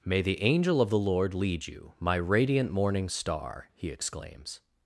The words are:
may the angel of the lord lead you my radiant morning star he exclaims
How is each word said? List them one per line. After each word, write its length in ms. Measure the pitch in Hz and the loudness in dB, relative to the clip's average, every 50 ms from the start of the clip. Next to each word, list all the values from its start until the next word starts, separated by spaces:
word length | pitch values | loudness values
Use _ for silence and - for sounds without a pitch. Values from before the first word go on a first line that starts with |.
| _ | _
may 180 | 90 90 95 | 2 0 2
the 200 | 87 95 92 - | 2 2 0 2
angel 400 | 98 113 151 175 180 185 170 139 | 2 2 4 4 2 2 4 4
of 80 | 120 104 | 4 4
the 80 | 110 | 2
lord 360 | 104 101 101 92 90 95 98 95 | 2 2 2 2 2 2 0 0
lead 340 | 92 98 98 87 80 - | 0 0 0 -2 -2 -6
you 260 | - 82 - 82 82 - _ | -10 -14 -14 -18 -20 -12 _
my 160 | 85 87 90 | 0 0 0
radiant 560 | 90 87 87 101 110 131 135 139 135 127 - | 0 2 2 4 4 4 4 2 0 0 0
morning 360 | 95 98 98 101 98 95 95 | 0 0 2 2 2 0 -2
star 640 | 87 - - - - 80 76 73 64 - - - _ _ | -2 -4 -4 -4 -4 -4 -4 -4 -8 -10 -12 -16 _ _
he 140 | _ - 85 | _ -8 -8
exclaims 720 | 69 - - - - - - - - - 73 - - - _ _ _ _ _ | -6 -6 -8 -8 -6 -8 -10 -12 -14 -14 -14 -14 -14 -16 _ _ _ _ _